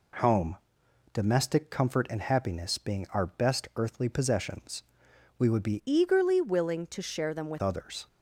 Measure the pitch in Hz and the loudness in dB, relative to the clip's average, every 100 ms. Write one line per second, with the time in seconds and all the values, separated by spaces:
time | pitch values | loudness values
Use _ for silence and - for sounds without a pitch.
0 | _ - 120 107 80 90 _ _ _ _ | _ 0 4 4 0 -6 _ _ _ _
1 | _ - 104 127 - 156 151 - 127 135 | _ -2 2 2 2 -2 -2 -2 0 0
2 | 120 113 - 131 104 85 87 - - 98 | -2 -4 0 0 0 -6 -6 -6 -4 -6
3 | 90 104 90 - 120 135 - - 113 - | -2 -2 -2 0 0 0 -6 -4 -4 -2
4 | 123 - 131 104 - - - - _ _ | -4 0 0 0 -2 -12 -12 -16 _ _
5 | _ - _ _ 120 110 104 104 - 302 | _ -20 _ _ 2 2 0 -4 0 2
6 | 359 381 370 370 277 180 170 165 170 - | 4 4 4 2 2 0 0 -4 -6 -8
7 | - - 156 156 156 156 98 92 - - | -8 -4 -4 -4 -6 -2 -2 -2 -10 -16
8 | - _ | -16 _